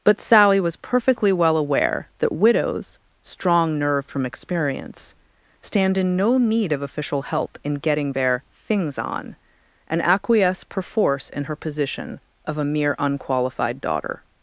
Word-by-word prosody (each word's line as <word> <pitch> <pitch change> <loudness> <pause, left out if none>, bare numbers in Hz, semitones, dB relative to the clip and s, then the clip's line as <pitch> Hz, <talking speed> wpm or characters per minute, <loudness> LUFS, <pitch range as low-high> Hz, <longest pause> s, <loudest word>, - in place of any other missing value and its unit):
But 210 0 +5
Sally 205 -3 +6
was 170 -3 -2
perfectly 250 -4 +2
well 165 -3 +3
aware 145 -2 0
that - - +1
widows, 225 +5 +1 0.2
strong 170 -3 +1
nerved 145 -1 0
from 135 -2 -3
experience, 140 +3 -5 0.5
stand 190 -2 +1
in 185 -1 +1
no 225 +8 +3
need 225 -6 +2
of 145 -2 0
official 140 0 -4
help 135 - -4
in 145 0 -2
getting 145 -1 -1
their 130 -1 +1
"things" 185 -10 -3
on, - - -5 0.5
and 165 +1 -1
acquiesce 190 +1 +3
perforce 185 -8 -1
in 145 - -5
her 150 +1 -6
position 150 -3 -5 0.2
of 155 - -5
a 150 - -1
mere 145 0 0
unqualified 135 -3 -2
daughter. - - -4
160 Hz, 145 wpm, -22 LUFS, 145-195 Hz, 0.5 s, Sally